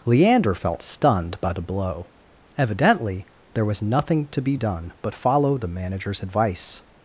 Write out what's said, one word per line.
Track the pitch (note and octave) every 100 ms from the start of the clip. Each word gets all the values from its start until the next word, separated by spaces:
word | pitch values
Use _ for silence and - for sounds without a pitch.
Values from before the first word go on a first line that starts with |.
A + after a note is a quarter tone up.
Leander | A#2+ A#2+ G3+ B3 A#2
felt | F2 F#2 E2+
stunned | - - D3 G2 E2+ F2
by | F#2+
the | F#2
blow; | E2+ F#2+ F#2 D#2+ F2 _ _ _ _ -
evidently | G#2+ G2 E3+ G3 A2 F#2+ - _ _
there | A2+ G#2+
was | G#2
nothing | G#2+ B2+ - D#3+ D3
to | -
be | C3
done | C#3 A2+ E2+ E2 -
but | A2
follow | - B2 C#3+ C#3+ C#3
the | F#2
manager's | F2+ F#2 F#2+ G2+ G2
advice. | F#2+ G#2 A2 F#2 - - - _